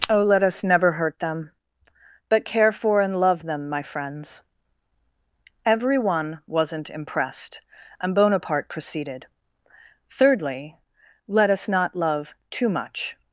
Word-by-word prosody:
Oh, 210 -2 +5
let 200 -1 +5
us 190 0 +2
never 180 -2 +5
hurt 160 -1 -3
them; 160 -2 -5 0.8
but 220 0 +3
care 220 -1 +4
for 210 -1 +2
and 195 -2 -1
love 185 -2 +3
them, 150 -3 -6
my 145 0 -4
friends!" 145 0 -6 1.2
Every 245 +5 +3
one 160 - -2
wasn't 160 -1 -2
impressed, 155 -1 -3 0.4
and 185 0 -3
Bonaparte 195 -8 +2
proceeded: 145 -4 -3 0.8
"Thirdly; 155 - +1 0.5
let 210 -1 +4
us 195 -1 +3
not 185 -3 0
love 150 -3 -2 0.2
too 240 -2 -1
much. 190 - -4
175 Hz, 125 wpm, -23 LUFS, 155-205 Hz, 1.2 s, Oh